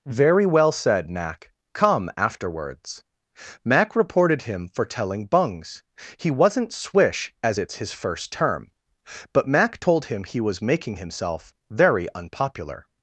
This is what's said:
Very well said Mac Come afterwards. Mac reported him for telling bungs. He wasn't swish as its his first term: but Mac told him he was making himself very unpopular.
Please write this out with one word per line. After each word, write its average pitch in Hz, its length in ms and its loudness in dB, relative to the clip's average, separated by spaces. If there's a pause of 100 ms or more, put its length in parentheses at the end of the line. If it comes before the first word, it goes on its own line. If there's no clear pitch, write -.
Very 151 400 4
well 156 240 4
said 92 400 0
Mac 85 400 -8 (220)
Come 165 440 2
afterwards. 82 840 -6 (600)
Mac 143 320 4
reported 180 480 4
him 90 240 -6
for 117 180 -4
telling 104 420 -4
bungs. 113 560 0 (340)
He 156 140 0
wasn't 202 420 2
swish - 680 0
as 107 160 0
its 92 180 -4
his 101 160 -8
first - 400 -8
term: 85 400 -2 (640)
but 135 140 2
Mac 165 320 2
told 165 260 2
him 101 180 -6
he 123 160 -6
was 104 220 -2
making 120 360 -2
himself 85 560 -8 (160)
very 113 460 2
unpopular. 87 720 -8 (160)